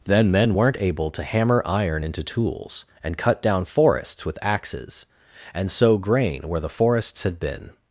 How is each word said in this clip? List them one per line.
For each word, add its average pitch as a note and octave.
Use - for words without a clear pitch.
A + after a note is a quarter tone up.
Then G2+
men G2
weren't A#2+
able D#2+
to -
hammer A#2
iron E2
into D#2+
tools, -
and D#2+
cut -
down F#2+
forests -
with D#2
axes, -
and F#2+
sow A2+
grain G2
where E2
the D#2+
forests A#2
had F2
been. C2+